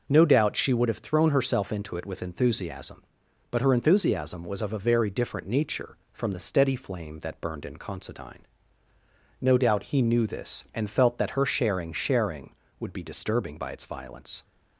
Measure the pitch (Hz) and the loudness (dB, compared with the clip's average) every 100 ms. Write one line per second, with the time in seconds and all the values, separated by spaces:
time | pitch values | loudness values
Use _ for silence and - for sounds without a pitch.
0 | - 143 160 127 107 - - 120 117 104 | 4 4 8 6 6 2 0 2 0 -2
1 | - 156 160 139 - 113 98 104 104 87 | 0 2 4 2 2 0 0 -4 -4 -6
2 | 101 92 92 - 123 110 87 69 - 76 | -6 -6 -8 0 0 0 -4 -8 -10 -12
3 | _ _ _ _ _ 120 131 123 151 196 | _ _ _ _ _ 0 4 4 6 6
4 | 147 92 76 87 87 98 107 104 104 117 | 4 0 -2 -6 -6 -4 -4 -2 2 2
5 | 107 98 120 98 95 123 151 - - - | 2 -2 -4 -4 -2 -2 -2 -6 -10 -18
6 | _ - 110 92 - 135 135 127 - 90 | _ -4 -4 -2 0 2 2 0 -6 -10
7 | 78 78 80 - 85 78 71 76 - 95 | -8 -8 -10 -6 -6 -6 -10 -10 -8 -8
8 | - - 64 - _ _ _ _ _ _ | -10 -12 -14 -16 _ _ _ _ _ _
9 | _ _ _ _ 131 127 123 104 - 139 | _ _ _ _ 2 4 4 2 0 0
10 | 117 120 110 62 - - - 120 104 - | 2 2 0 -4 -6 -8 -8 -6 -2 2
11 | 123 - 104 - 139 - 117 92 82 80 | 2 2 -2 0 -2 0 0 0 -4 -6
12 | - 127 104 76 73 _ _ _ 107 90 | 0 0 0 -4 -12 _ _ _ -8 -6
13 | 82 - - 113 87 73 67 69 - 69 | -4 -2 0 0 -2 -8 -8 -8 -8 -10
14 | 64 60 - - _ _ _ | -10 -14 -12 -14 _ _ _